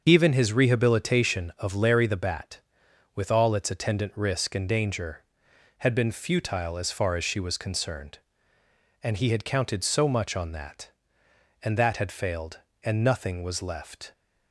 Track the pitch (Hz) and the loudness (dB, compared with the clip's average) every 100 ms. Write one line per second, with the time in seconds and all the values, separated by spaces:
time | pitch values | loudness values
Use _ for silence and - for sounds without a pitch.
0 | - 170 165 131 113 110 127 120 120 113 | 8 8 8 4 2 4 4 6 4 4
1 | - 123 113 - 85 - 101 98 113 120 | 2 2 2 -2 -6 -6 -4 0 4 4
2 | 113 101 95 80 - - _ _ _ _ | 4 0 -2 -6 -10 -20 _ _ _ _
3 | _ - 95 113 113 107 - 92 - 104 | _ -8 2 4 4 2 -2 -4 -2 -2
4 | 101 - 104 90 - 98 92 113 104 95 | -2 -2 -2 -2 -4 -4 -2 0 0 -4
5 | 85 76 _ _ _ _ _ _ 131 117 | -8 -12 _ _ _ _ _ _ 0 2
6 | 113 - - 175 - 92 85 87 90 - | 0 -2 -2 -2 -2 -4 -4 -6 -8 -2
7 | 101 87 - 107 90 - 98 90 - 78 | 0 0 -2 -4 -4 -6 -6 -6 -6 -10
8 | 71 - _ _ _ _ _ _ _ _ | -14 -20 _ _ _ _ _ _ _ _
9 | 123 101 123 110 - 135 123 101 - - | -6 -2 0 0 -2 -2 -2 -4 -2 0
10 | 151 123 101 95 85 80 71 - - _ | 2 0 -2 -4 -6 -8 -12 -16 -20 _
11 | _ _ _ _ _ _ 110 107 117 107 | _ _ _ _ _ _ -4 2 0 0
12 | 101 - 95 85 82 - _ _ - 110 | -6 -4 -6 -4 -10 -14 _ _ -2 2
13 | 120 123 98 90 87 87 92 80 - - | 2 2 -2 -4 -6 -6 -8 -10 -12 -18
14 | - _ _ _ _ | -20 _ _ _ _